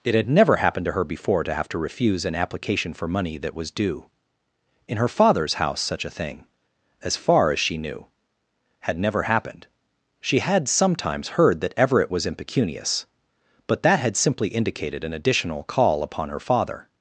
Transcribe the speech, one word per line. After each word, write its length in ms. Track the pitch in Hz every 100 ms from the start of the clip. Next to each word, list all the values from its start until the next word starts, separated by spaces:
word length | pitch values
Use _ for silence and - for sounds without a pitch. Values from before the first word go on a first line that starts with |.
It 120 | 120
had 120 | 110 107
never 280 | 160 196
happened 320 | 113 92 92 82
to 80 |
her 120 | 87
before 380 | 78 78 - 92
to 100 | 76
have 140 | 76 78
to 80 | 85
refuse 460 | 78 - 120 92
an 120 | 87 82
application 580 | 90 85 - 101 85
for 140 | 73 82
money 280 | 95 90 78
that 180 | 78 80
was 160 | 80
due. 340 | - 101 71 - _ _ _ _ _ _ _ -
In 120 | 107
her 100 | 120
father's 460 | - 220 117 78
house 260 | - 76 69
such 240 | - 85
a 60 | 85
thing, 360 | - 78 73 - _ _ _ _ _
as 140 | 90 -
far 340 | - 170 85
as 80 | 71
she 200 | - 80
knew, 280 | 78 - - _ _ _ _ _ _ _
had 180 | - 85
never 260 | 104 101
happened. 420 | 85 113 - 85 - _ _ _ _ _
She 180 | - 131
had 300 | 143 196 131
sometimes 600 | - 190 165 82 73 -
heard 300 | - 156 82
that 140 | 90 -
Everett 340 | 127 120 -
was 160 | 87 87
impecunious, 800 | 78 82 - 98 69 - - - _ _ _ _ _ -
but 160 | 110
that 160 | 156 185
had 180 | 120 101
simply 320 | 156 127 104
indicated 540 | 113 98 - 76 71
an 120 | 80
additional 480 | 80 101 127 90 76
call 400 | - - 113 73
upon 260 | 73 - 76
her 100 | 71
father. 500 | - 120 101 - - _